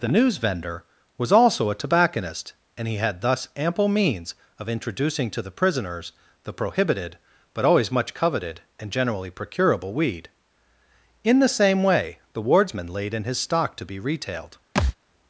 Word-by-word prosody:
The 120 - +1
news 245 -4 +4
vendor 90 - -3 0.4
was 120 - -2
also 215 - +6
a 105 - -2
tobacconist, 155 - 0 0.2
and 115 - -6
he 110 - -3
had 105 -4 -2
thus 130 +1 0
ample 170 +8 +1
means 175 - 0 0.2
of 105 - -11
introducing 120 +4 -2
to - - -5
the 95 - -12
prisoners 90 - -2 0.3
the - - -9
prohibited 95 - -2 0.3
but - - -1
always - - +5
much - - -1
coveted 90 - -2 0.2
and 105 -2 -8
generally 115 -8 -1
procurable 95 - 0
weed. 135 - -2 0.9
In 240 +4 +5
the 265 -2 +6
same 195 -7 +4
way 185 -4 +2
the 110 - -6
wardsman 155 - +3
laid 100 +4 -6
in 110 -2 -4
his 125 0 -3
stock 165 -2 0
to - - -10
be 95 0 -10
retailed. 145 +8 -6
120 Hz, 160 wpm, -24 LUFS, -, 0.9 s, also